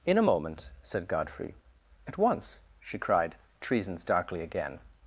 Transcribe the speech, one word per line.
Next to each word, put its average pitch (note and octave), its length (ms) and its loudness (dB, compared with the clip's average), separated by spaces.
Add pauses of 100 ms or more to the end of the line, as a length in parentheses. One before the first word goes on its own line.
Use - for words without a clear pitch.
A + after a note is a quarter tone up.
"In F#3 140 4
a A3 100 6
moment," D#2+ 560 2
said - 280 -4
Godfrey. - 480 -4 (500)
"At D3 100 -10
once!" F#3+ 440 0 (180)
she - 180 -10
cried, E2+ 380 2 (240)
treasons F#2+ 460 -2
darkly F2 380 0
again. D#2 360 -6 (260)